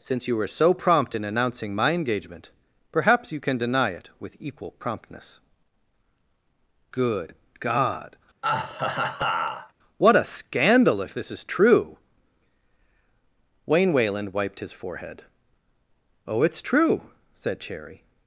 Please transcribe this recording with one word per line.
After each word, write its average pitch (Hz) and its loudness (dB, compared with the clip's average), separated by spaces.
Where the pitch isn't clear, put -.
"Since 127 -4
you 123 0
were 107 -2
so 165 4
prompt 165 0
in 104 -4
announcing 110 -2
my 117 2
engagement, 104 -6
perhaps 180 2
you 147 -8
can 131 0
deny 120 0
it 85 -10
with - -14
equal 117 -10
promptness." - -10
"Good 110 -2
God! 117 -2
What 214 6
a 117 2
scandal 156 2
if 90 -8
this 117 -6
is - -10
true!" 165 4
Wayne 175 2
Wayland 104 0
wiped 98 -4
his 98 -10
forehead. 82 -12
"Oh, 110 0
it's - -2
true," 277 2
said - -6
Cherry. 80 -14